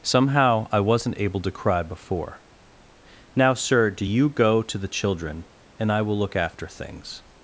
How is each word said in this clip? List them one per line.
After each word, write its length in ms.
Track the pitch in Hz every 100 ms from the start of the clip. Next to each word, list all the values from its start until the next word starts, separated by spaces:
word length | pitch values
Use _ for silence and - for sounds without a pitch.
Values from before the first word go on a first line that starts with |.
Somehow 640 | - 127 135 143 131 110 110
I 80 | 107
wasn't 400 | 101 117 127 -
able 220 | 101 98
to 100 | 90
cry 320 | - 107 90
before. 580 | 82 85 - 90 78 - _ - - - - - - - -
Now, 180 | - 131
sir, 360 | 123 - 127 110
do 160 | 95
you 260 | 98 110 147
go 320 | 143 110 113
to 160 | 110 101
the 100 | 95
children 580 | - 101 87 80 76 - - - -
and 140 | 110
I 100 | 107
will 160 | 107 104
look 180 | 98 95
after 320 | 85 - 80
things." 540 | - 71 71 - - - -